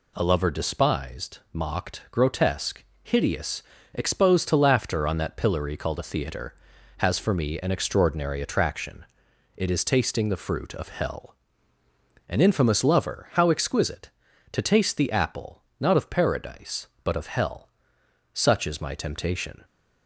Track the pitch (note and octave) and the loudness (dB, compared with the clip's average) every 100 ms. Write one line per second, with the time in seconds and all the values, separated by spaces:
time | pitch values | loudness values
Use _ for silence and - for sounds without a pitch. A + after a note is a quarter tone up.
0 | _ - F2+ F2+ E2 C#2+ - - C#3 F2 | _ -2 2 4 2 0 -6 0 0 0
1 | C2 - - - _ E2 D#2 D#2+ - - | -6 -12 -14 -16 _ -6 -4 -4 -8 -16
2 | - - C3 - A#2+ C#2+ - - _ _ | -8 0 0 2 0 0 -8 -10 _ _
3 | - A#3+ D#3 D2 - - _ - _ - | -2 2 2 -2 -6 -10 _ -20 _ -6
4 | - - F#3+ F3+ - D3 C#3 C3 - E2 | -4 2 4 4 4 4 4 4 0 -2
5 | D2+ D#2+ D#2 - G#2+ E2 D2 D2+ E2 D#2 | 0 0 -2 0 0 0 -4 -4 -4 -4
6 | - E2+ C#2 - A#1+ _ - - - - | -4 -6 -4 -8 -10 _ -20 -20 -20 0
7 | F#2 F#2 - F#2 D2 D#2 F#2 F#2 - G2+ | 0 2 0 0 0 -2 -4 -2 0 4
8 | E2+ D2 C#2 C#2+ C#2+ - D#2+ - - - | 2 2 -4 -4 -4 0 0 -2 -12 -14
9 | - _ _ _ _ - F#2 F2 - C3 | -20 _ _ _ _ -6 -2 -2 2 2
10 | B2 - G#2+ F#2+ - E2 - - - - | 2 -2 0 -2 -2 -4 -4 -12 -12 -6
11 | C#2+ - - _ _ _ _ _ _ _ | -6 -6 -16 _ _ _ _ _ _ _
12 | _ _ - F#2+ F#3+ F3+ A#2+ G#2+ C3 E3 | _ _ -4 4 4 6 4 4 4 4
13 | - - - - F3 D#3+ - B3 - - | 2 -10 -4 2 4 2 0 0 0 -4
14 | - _ _ _ _ - - G#3+ G3 - | -18 _ _ _ _ -4 2 2 2 0
15 | D3 G#2 E2 - - - _ _ C#3+ F3 | 0 2 0 -4 -12 -16 _ _ 2 2
16 | - - D3+ C#2+ - - - - - _ | 2 0 2 0 -6 -16 -10 -10 -12 _
17 | - F2 - - E2+ - _ _ _ _ | -4 -4 -4 -2 -2 -4 _ _ _ _
18 | _ _ _ - - - E2 D2 C#2+ C#2 | _ _ _ 0 2 2 -2 -6 -8 -6
19 | D2+ D2+ E2 F#2 - - - _ _ _ | -8 -4 -4 -4 -8 -12 -20 _ _ _